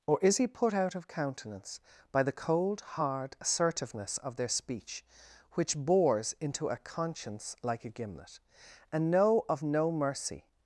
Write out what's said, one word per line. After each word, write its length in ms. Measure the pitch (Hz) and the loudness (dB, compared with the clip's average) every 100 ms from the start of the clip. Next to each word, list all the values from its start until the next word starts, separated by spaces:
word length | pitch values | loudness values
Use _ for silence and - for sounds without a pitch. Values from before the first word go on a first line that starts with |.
| - | 2
Or 120 | 151 | 4
is 160 | 190 202 | 4 4
he 100 | 247 | 0
put 260 | - 233 | 2 0
out 220 | 202 185 | 2 0
of 120 | 180 170 | -4 -10
countenance 720 | - 143 131 110 98 - - _ - _ | -4 -4 -4 -10 -12 -12 -16 _ -20 _
by 120 | 135 | 2
the 80 | 135 | 2
cold, 500 | - - 165 190 202 | 0 0 2 2 -4
hard 540 | - - 147 135 131 - | -8 -2 0 0 -6 -6
assertiveness 760 | - - 170 - 131 113 101 - | -2 2 2 0 -6 -8 -6 -6
of 180 | 135 | -6
their 140 | 120 123 | -4 -2
speech, 560 | - - 117 - - _ - - - _ | -2 -2 -8 -8 -14 _ -20 -20 -20 _
which 240 | - 165 151 | -4 -2 -2
bores 560 | 139 190 160 110 110 - | 4 6 6 4 0 -4
into 300 | 147 - 156 | -6 -4 -4
a 80 | 120 | -4
conscience 800 | - - 165 156 - 104 - - | -6 -4 -4 -4 -10 -10 -12 -8
like 220 | 120 117 | -4 -4
a 40 | 120 | -6
gimlet, 500 | - 113 78 - - _ _ - - _ | -8 -8 -10 -16 -20 _ _ -20 -20 _
and 200 | 160 160 | 0 4
know 320 | 180 214 226 - | 6 6 4 2
of 160 | 147 | -2
no 280 | 151 151 160 | 2 2 2
mercy 540 | 165 139 139 - 76 _ _ | 2 -2 -2 -8 -10 _ _